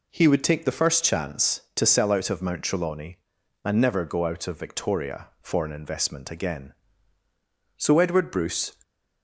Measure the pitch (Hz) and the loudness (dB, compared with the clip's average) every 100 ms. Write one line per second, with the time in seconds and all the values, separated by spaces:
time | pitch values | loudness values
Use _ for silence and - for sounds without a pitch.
0 | _ - 160 139 - 165 - - 165 - | _ 4 6 6 4 2 0 2 2 2
1 | - 90 73 - - - _ - 113 - | 2 0 -4 -2 -2 -2 _ 0 2 4
2 | 104 101 - 90 92 87 - 92 85 76 | 4 2 0 -4 -2 -4 -4 -2 -4 -6
3 | 78 - _ _ _ _ 107 104 127 98 | -12 -14 _ _ _ _ 0 2 2 2
4 | 82 87 85 82 - 80 78 - - 95 | -2 -2 -2 -2 -8 -8 -8 -6 -2 -2
5 | 71 - - _ - 90 78 76 76 78 | -4 -8 -14 _ -4 -2 -2 -6 -8 -6
6 | - 69 69 82 92 78 69 _ _ _ | -6 -6 -12 -6 -4 -6 -10 _ _ _
7 | _ _ _ _ _ _ _ _ - 151 | _ _ _ _ _ _ _ _ 2 4
8 | 175 180 156 90 82 - - _ _ _ | 6 2 0 -2 -2 -4 -8 _ _ _
9 | _ _ | _ _